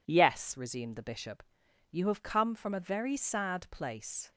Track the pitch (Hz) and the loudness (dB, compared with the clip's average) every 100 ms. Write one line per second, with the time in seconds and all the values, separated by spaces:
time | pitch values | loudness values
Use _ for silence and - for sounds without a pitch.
0 | - 165 156 - - 135 123 127 117 113 | 6 8 8 6 -10 -8 -8 -6 -6 -8
1 | 113 113 113 101 - _ _ _ _ 160 | -8 -8 -10 -12 -16 _ _ _ _ 0
2 | 190 202 - 214 226 220 208 196 180 202 | 0 0 0 2 2 0 -4 -4 -2 -2
3 | 254 277 - 214 190 180 - - 143 113 | -2 -2 -2 -2 -2 -4 -6 -6 -6 -6
4 | - - - | -8 -10 -10